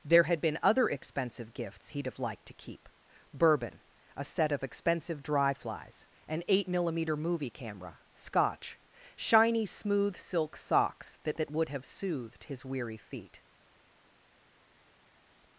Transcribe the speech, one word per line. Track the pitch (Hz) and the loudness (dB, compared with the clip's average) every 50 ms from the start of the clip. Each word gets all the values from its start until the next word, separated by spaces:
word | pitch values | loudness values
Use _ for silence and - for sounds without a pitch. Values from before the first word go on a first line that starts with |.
| _ | _
There | 143 165 175 160 | 6 6 6 6
had | 147 175 147 | 4 0 2
been | 175 160 151 - - | 2 0 0 4 2
other | 190 220 262 240 - | 4 4 4 2 0
expensive | - - - - - 143 127 117 - - 113 110 - | 0 -2 -2 -2 -2 -2 -4 -2 -4 -6 -8 -8 -6
gifts | - 117 98 - - - - | -8 -8 -8 -6 -6 -6 -4
he'd | - 143 135 | -4 -4 -4
have | 131 - - | -4 -4 -4
liked | 131 113 104 - _ | -4 -4 -4 -8 _
to | - - | -16 -16
keep. | - - - 104 - _ - _ _ _ _ - - - _ - | -14 -12 -14 -14 -14 _ -20 _ _ _ _ -20 -20 -20 _ 0
Bourbon. | 131 170 160 151 127 120 104 - - _ _ _ - _ - - | 4 4 4 6 4 0 -8 -10 -14 _ _ _ -20 _ -14 -8
A | - 139 | -4 -2
set | - - - 160 151 | 0 2 2 2 2
of | 151 131 - | 2 -2 -2
expensive | 127 - 156 - 170 170 170 - - 160 147 | -4 -4 0 2 2 0 2 0 -2 -4 -4
dry | 135 - 151 143 139 139 139 | -2 0 2 4 4 4 2
flies. | - - 113 107 80 - - - - - _ _ - - | 0 -6 -8 -8 -8 -10 -8 -8 -10 -10 _ _ -20 -8
An | - 156 170 - | -4 -4 -4 2
eight | - 190 202 - | 2 2 2 2
millimeter | 185 180 180 175 170 160 165 160 151 156 | 0 0 0 0 0 0 0 0 0 0
movie | 151 156 170 175 156 147 120 | 0 0 -2 0 -2 -2 -6
camera. | - - 131 110 104 95 90 85 - - - _ _ | -6 -8 -10 -10 -10 -10 -12 -12 -14 -16 -20 _ _
Scotch. | - - - - 185 151 117 - - - - - - _ _ - - - - - | -4 -4 2 2 2 2 2 0 -4 -10 -12 -12 -14 _ _ -20 -20 -20 -20 -8
Shiny, | - - - 226 220 226 233 233 226 220 | -4 2 4 6 6 6 6 4 2 2
smooth | - - - - 208 202 202 202 202 190 | 2 0 0 2 2 2 2 2 0 -2
silk | - - - - 170 156 151 - | -4 -4 0 0 0 0 0 -2
socks | - - - 165 139 120 - - _ - - - - _ | -6 -2 2 4 4 4 2 -2 _ -6 -6 -6 -4 _
that | 156 151 | -4 -2
that | - 156 - | -2 -4 -2
would | 151 160 160 131 | 0 0 0 0
have | 143 135 - | -2 -6 -6
soothed | - - - 196 190 160 135 120 110 - - - | -6 -6 -4 -4 -2 -2 -2 -4 -8 -12 -14 -8
his | - 139 120 - | -8 -8 -6 -4
weary | 131 135 131 123 113 110 | -4 -4 -4 -4 -4 -6
feet. | 110 - - - 117 92 - - - _ _ _ _ _ _ _ _ _ _ _ _ _ _ _ _ _ _ _ _ _ _ _ _ _ _ _ _ _ _ _ _ _ _ _ _ _ _ _ _ _ _ _ | -10 -12 -12 -12 -12 -12 -12 -18 -20 _ _ _ _ _ _ _ _ _ _ _ _ _ _ _ _ _ _ _ _ _ _ _ _ _ _ _ _ _ _ _ _ _ _ _ _ _ _ _ _ _ _ _